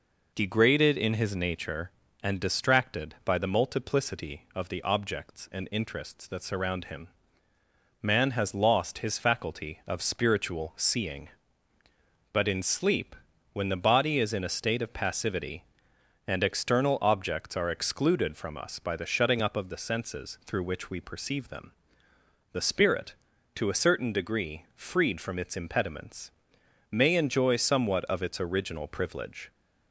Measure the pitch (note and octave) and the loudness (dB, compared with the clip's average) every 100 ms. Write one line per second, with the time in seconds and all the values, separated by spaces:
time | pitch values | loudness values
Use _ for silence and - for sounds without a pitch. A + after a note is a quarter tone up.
0 | _ _ _ - G2 A2 A#2 D3 D3+ C#3 | _ _ _ -4 0 6 6 8 4 4
1 | A2 A2 G#2+ G2 F2 E2 - D#2+ F2 _ | 0 2 0 0 -2 -2 -4 -6 -6 _
2 | _ _ G2+ G2 F#2 - - C3 - - | _ _ -4 -2 -2 0 4 2 2 -8
3 | D#2 - - F2+ F#2+ G2+ C3+ C3+ - C#3 | -8 -6 0 0 2 0 0 -2 0 -2
4 | - - D#2 C#2+ _ F#2+ F2+ F2+ - G#2 | -2 -8 -10 -12 _ -8 -6 -4 0 -2
5 | G2+ D2 - - - F#2+ F#2+ G#2+ A2 D#2 | -2 -8 -8 -18 -10 -8 -4 -4 -4 -6
6 | - - - F#2 - F#2+ F#2 F#2 E2+ D#2 | -10 -16 -10 -10 -6 -4 -2 -4 -6 -12
7 | E2+ _ _ _ _ _ _ _ _ _ | -14 _ _ _ _ _ _ _ _ _
8 | G#2 G#2+ C3+ A#2 G#2 G2+ G#2+ G#2+ F2+ - | 0 2 2 2 0 4 6 4 2 -6
9 | A2 - A#2+ A#2 E2 - D#2 D#2 - F2+ | -6 0 2 0 -2 -8 -10 -12 -6 -4
10 | - - A#2 G#2 - E2+ D#2 - - B2+ | -2 2 2 2 0 -4 -6 -2 0 0
11 | F2+ C#2+ D2+ - _ _ _ _ _ _ | -4 -8 -14 -20 _ _ _ _ _ _
12 | _ _ _ G#2 G2+ F#2+ F#2+ - F#3+ F3 | _ _ _ 0 2 0 0 0 2 0
13 | - - _ _ _ G2+ G2 F#2 G#2+ B2 | -4 -16 _ _ _ -4 -2 2 6 6
14 | D3+ D3 G#2+ G#2+ F2+ - A2+ A#2+ A#2 - | 4 0 0 0 -2 -2 0 0 -2 -2
15 | G2 - A2+ F#2 C#2+ D#2 _ _ _ _ | -4 -2 -2 -2 -6 -10 _ _ _ _
16 | _ _ - F#2+ G2 - - B2 C#3 C#3+ | _ _ -4 2 2 0 0 2 2 2
17 | G#2 G2+ F#2 D#2+ - F#2+ F2 E2 - - | 2 2 0 -6 -4 -2 -2 -2 -4 0
18 | C#3+ F3 D#2+ D#2 E2 D2 - - F2 E2 | 2 2 0 -4 -10 -10 -10 -8 -6 -6
19 | E2 - A#2+ A#2+ G#2+ A2 F#2 F#2 - A2+ | -4 0 2 2 0 -2 -6 -10 -4 -4
20 | - D2 - - - G2+ F2+ F#2 - F#2 | -4 -10 -12 -14 -4 -4 -2 -4 -6 -10
21 | - - - C#3 - C#2 - _ _ _ | -8 -10 -4 -6 -6 -14 -14 _ _ _
22 | _ _ _ _ _ - - - G3 - | _ _ _ _ _ -2 -2 4 4 4
23 | - - _ _ _ - G#2 G2 E3+ C#3+ | -4 -20 _ _ _ -2 0 4 4 4
24 | B2+ G2+ F#2 A2 E2 D#2 _ - - F3+ | 0 -2 -2 -2 -4 -8 _ -16 -4 0
25 | D3+ E2 - F2+ F2+ G2 E2+ - F#2+ D2 | 2 0 -4 -4 -4 -6 -2 -2 -2 -6
26 | - - - _ _ _ _ _ _ G#2+ | -14 -16 -18 _ _ _ _ _ _ 4
27 | D3 F3 C#3+ C3+ B2+ A#2+ - C3+ A2+ F#2 | 4 4 2 4 4 2 4 4 4 2
28 | - F2+ F2+ - F2 F#2+ F#2+ D#2+ D2 - | 0 -2 -2 -2 0 0 -2 -8 -8 -4
29 | F2+ C#2+ G1+ - - _ _ _ _ | -4 -4 -10 -12 -18 _ _ _ _